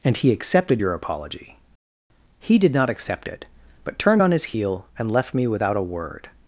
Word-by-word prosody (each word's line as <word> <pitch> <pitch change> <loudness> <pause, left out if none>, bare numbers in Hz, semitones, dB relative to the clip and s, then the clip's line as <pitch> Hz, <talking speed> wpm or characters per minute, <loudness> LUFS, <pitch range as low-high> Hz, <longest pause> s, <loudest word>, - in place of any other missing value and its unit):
"And 125 -6 +2
he 130 - +4
accepted 135 - +2
your 95 -3 -1
apology?" 85 - -9 0.8
"He 225 - +4
did 185 -9 +4
not 130 -3 +2
accept 115 - -4
it, - - -12 0.4
but - - -10
turned 205 -1 +5
on 185 -2 +5
his 160 -2 0
heel 100 -4 -4
and 115 -2 -4
left 130 +2 -1
me 125 -1 +1
without 105 -2 -1
a 95 -3 -2
word. 85 -3 -10
120 Hz, 195 wpm, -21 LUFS, 100-150 Hz, 0.8 s, turned